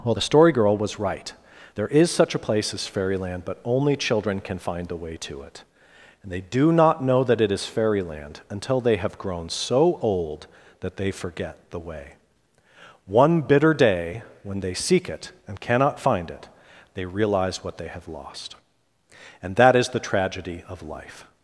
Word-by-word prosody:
Well, 115 -2 0
the 100 - -5
Story 160 +7 +6
Girl 105 -4 +2
was 105 0 -5
right. 95 -6 -6 0.4
There 105 +1 -4
is 160 +3 +4
such 170 -2 +2
a - - -1
place 110 -3 -2
as 100 - -6
fairyland 95 -2 -5
but - - -10
only 135 +4 +1
children 105 -8 -2
can 95 -3 -9
find 85 -1 -8
the 90 - -8
way 80 -1 -11
to 70 - -12
it. - - -19 0.6
And 100 - -16
they 90 +1 -7
do 130 - +2
not 160 -3 +4
know 130 0 +3
that 120 -3 +1
it 110 -2 +2
is 100 - -2
fairyland 85 -9 -4
until 115 +6 -3
they 115 -3 +2
have - - -7
grown 85 -4 -8
so 160 - +1
old 85 -8 -3 0.3
that 95 - -9
they 95 -1 -3
forget 90 -3 -10
the 90 - -10
way. 85 -2 -15 0.9
One 165 +3 +5
bitter 145 +3 +5
day, 90 - +1 0.2
when 100 -1 -9
they 95 -1 -6
seek 180 - +1
it - - -11 0.2
and 100 -2 -14
cannot 130 +6 +1
find 100 -12 -1
it, - - -16 0.5
they 95 - -8
realize 95 -1 -2
what - - -11
they - - -11
have - - -15
lost; - - -13 0.9
and 90 +1 -10
that 125 +1 +8
is 125 0 +3
the 120 -2 -4
tragedy 95 -4 -4
of 90 -1 -14
life. 75 -2 -15
100 Hz, 185 wpm, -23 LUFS, 90-130 Hz, 0.9 s, that